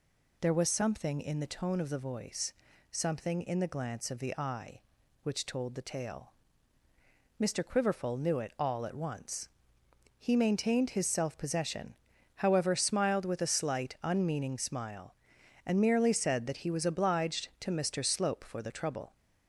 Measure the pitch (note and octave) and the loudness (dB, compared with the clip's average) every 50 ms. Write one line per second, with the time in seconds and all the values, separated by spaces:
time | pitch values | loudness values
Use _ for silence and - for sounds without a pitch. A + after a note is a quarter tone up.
0 | _ _ _ _ _ _ _ _ - E3+ D#3+ E3 F3 - - - G#3+ A3 G#3+ - | _ _ _ _ _ _ _ _ 2 2 4 4 4 2 2 2 2 2 2 0
1 | - D3+ C#3+ D3 - - D3+ D3 D3+ - - - F3+ F3+ F#3 F#3 E3 C3+ D3 C3+ | -2 -2 -2 -2 -2 -2 -2 -2 -2 -4 -4 -4 -2 0 0 0 0 -2 -2 -4
2 | C3 C3+ B2+ A2+ - - - - - - _ _ _ _ - _ _ _ - - | -4 -6 -6 -6 -8 -10 -6 -6 -6 -6 _ _ _ _ -20 _ _ _ -4 -2
3 | - E3 D#3 - - F3 E3+ F3 - - F3 F3+ F#3 E3 - C#3 B2+ A#2+ A#2 A2+ | 0 0 -2 0 -2 -2 -2 -2 -2 0 0 0 0 0 0 -4 -2 -2 -4 -6
4 | - - B2+ A#2+ C3 B2+ - - C#3+ C3+ B2 A2+ G2+ - - - _ _ _ _ | -4 -6 -4 -4 -4 -4 -2 -2 -2 -2 -2 -4 -6 -10 -14 -18 _ _ _ _
5 | _ _ _ _ _ D3 C#3 - - - - C3 B2 B2 B2 C3 - - - C3+ | _ _ _ _ _ -4 -4 -4 -6 -4 -4 -4 -4 -4 -6 -8 -8 -6 -6 -6
6 | B2 A2+ D#2 B1+ B2+ - _ _ _ _ _ _ _ _ _ _ _ _ _ _ | -6 -6 -8 -10 -12 -16 _ _ _ _ _ _ _ _ _ _ _ _ _ _
7 | _ _ _ _ _ _ _ _ G#3+ G#3 - - E3 - - B3+ B3 G#3+ F3 - | _ _ _ _ _ _ _ _ -2 0 0 -2 -4 2 2 2 4 4 0 0
8 | - B2 A#2+ B2+ C#3+ E3+ D#3+ B2+ A2 G2+ - - D3 C3+ B2 A#2 A#2 G#2+ - C3+ | -2 -2 -2 0 2 2 2 0 -2 -4 -4 -2 -2 0 0 -2 -4 -6 -6 -6
9 | D#3+ D#3 A2+ - - - - - - - _ _ _ _ _ _ _ _ - _ | -6 -6 -8 -10 -10 -10 -8 -10 -10 -12 _ _ _ _ _ _ _ _ -20 _
10 | _ - _ _ - - A#3+ A#3+ A#3 A3 G#3 - - A3 A3+ B3 C4 B3 - G3 | _ -20 _ _ 0 2 4 4 4 4 2 2 2 2 2 2 2 2 0 0
11 | F3 - - - E3 D#3 - - - C#3+ - E3+ D#3 - - - - - A#2 _ | 0 0 0 0 0 -2 -2 -6 -6 -2 -2 -2 -2 -2 -6 -6 -8 -10 -16 _
12 | _ _ _ _ _ _ _ - - G3 F#3+ F#3 E3+ F#3 F3+ F3+ - - G#3+ G3+ | _ _ _ _ _ _ _ 2 4 6 6 6 6 4 2 2 2 2 2 4
13 | G3+ G3 G3 G3 F#3 F#3 F3+ E3+ E3+ D#3+ - - - D3+ C3+ C3 C3 B2 - - | 4 4 2 2 0 0 0 0 0 0 0 0 0 0 0 0 -2 -6 -8 -6
14 | - D#3+ F3+ G3 F#3+ E3+ D3+ C#3+ C#3 C3 C3 B2 - - D3 B2+ A#2 A2 G#2 G2 | -2 0 2 2 4 2 2 0 0 -2 -2 -4 -4 -4 -4 -4 -4 -6 -8 -10
15 | F#2 G2+ _ _ _ _ - - - - - - _ - F3 G3 G#3+ A3+ A#3 A#3 | -12 -16 _ _ _ _ -20 -20 -20 -20 -20 -10 _ 2 4 6 6 6 6 6
16 | A3+ A#3 G#3+ - - D#3 C3 B2 A#2 C3 C#3 - - E3+ E3 E3 D#3 F3 D#3+ F3 | 6 4 4 4 2 2 2 2 0 -2 -6 -4 -4 -2 -2 0 0 0 2 2
17 | G3 F#3+ F3 E3 D#3+ E3 - - - - _ _ - G3 F3+ D#3 C#3+ - - C#3+ | 2 2 4 2 0 0 -2 -4 -6 -8 _ _ -4 -2 -2 0 -2 -2 -2 -2
18 | C3 - - - F#3+ D3+ - - - - - A#2 G#2+ A2+ - - - D#3 C3 A#2+ | 0 0 0 2 2 0 0 -2 -8 -10 -8 -6 -6 -6 -6 -4 -4 -4 -4 -4
19 | - - _ _ _ _ _ _ _ | -10 -10 _ _ _ _ _ _ _